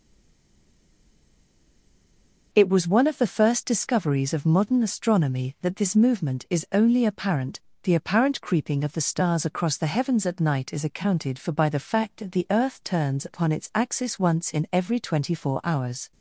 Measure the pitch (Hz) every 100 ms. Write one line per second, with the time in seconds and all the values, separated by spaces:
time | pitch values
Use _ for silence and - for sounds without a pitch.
0 | _ _ _ _ _ _ _ _ _ _
1 | _ _ _ _ _ _ _ _ _ _
2 | _ _ _ _ _ - 190 190 170 208
3 | 285 - 214 - 214 247 - 233 - 220
4 | 160 139 135 156 160 170 208 254 220 -
5 | - 202 143 127 127 - 180 185 196 208
6 | 247 226 143 127 - 170 - 202 226 247
7 | 226 - 208 147 131 - - - - 170
8 | - 196 277 269 - 170 - 143 147 -
9 | - - 180 170 151 - 165 - 151 185
10 | 262 240 190 175 156 135 131 156 151 -
11 | 202 170 139 131 - 147 156 147 - 220
12 | 220 - 190 185 175 208 262 - - 175
13 | 143 135 - - 165 156 - - - -
14 | 254 - 180 165 - 156 160 180 185 233
15 | - 156 139 170 139 135 170 151 123 123
16 | - _